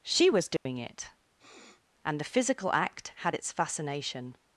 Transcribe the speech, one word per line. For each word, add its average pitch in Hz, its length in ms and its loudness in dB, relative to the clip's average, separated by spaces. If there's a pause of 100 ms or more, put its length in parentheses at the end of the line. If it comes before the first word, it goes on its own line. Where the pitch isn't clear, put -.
She - 260 6
was 214 200 4
doing 127 300 -4
it, - 320 -12 (960)
and 151 160 0
the 147 40 -2
physical 247 480 2
act - 440 -2
had 170 180 0
its - 200 -6
fascination. 143 840 -4 (200)